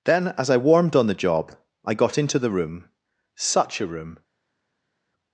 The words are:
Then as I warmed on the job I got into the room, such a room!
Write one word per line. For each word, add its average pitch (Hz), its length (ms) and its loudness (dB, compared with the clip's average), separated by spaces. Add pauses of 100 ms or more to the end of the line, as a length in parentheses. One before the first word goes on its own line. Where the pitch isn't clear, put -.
Then 175 320 2
as 131 120 -2
I 131 80 4
warmed 156 380 4
on 123 120 4
the 101 60 0
job 82 400 -2 (320)
I 113 80 -2
got 113 240 0
into 147 220 -2
the 123 100 -2
room, 87 400 -6 (460)
such - 460 -2
a 101 60 -4
room! 82 300 -12 (1160)